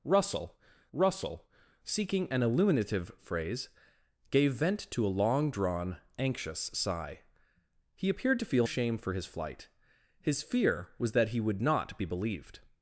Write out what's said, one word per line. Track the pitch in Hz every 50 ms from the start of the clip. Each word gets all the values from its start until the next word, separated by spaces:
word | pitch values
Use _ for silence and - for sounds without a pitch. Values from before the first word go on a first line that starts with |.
| _
Russell | - - - 190 - - 80 85 - - _ _ _ _ _ _ _
russell, | - 135 185 190 - - - 73 82 - _ _ _ _ _ _ _ _ _
seeking | - - - 208 - 202 190 180 -
an | 131 123
illuminative | 123 117 117 151 202 208 160 123 104 - 107 95 85 - -
phrase, | _ - - 90 82 80 82 110 127 - - _ _ - _ _ _ _ _ _ _ _ _
gave | - 139 143 143
vent | 131 113 151 180 208 208 - -
to | - - 110
a | 98 92
long | 95 101 113 127 143 151 151
drawn, | 127 101 98 90 90 87 87 92 90 - _ _ _
anxious | - 135 131 123 - - - 80 - - - -
sigh. | - - 104 87 85 78 73 78 - _ _ _ _ _ _ _ _ _ _ _ _ _ _ _
He | _ - 190
appeared | 190 - - 254 262 247
to | 240
feel | - - 123 117
shame | 117 - 131 120 117 117 107
for | - - 92
his | 95 85
flight. | - - 92 80 76 67 - - - _ _ _ _ _ _ _ _ _ _
His | - 156 143 -
fear | - - - 247 226 143 85 87 87 - - -
was | 120 113
that | - 120 113 107
he | 120 117
would | 107 110 101 95
not | 113 147 156 120 78 - - -
be | 98
believed. | 80 90 90 101 117 101 76 65 - - - - - _ _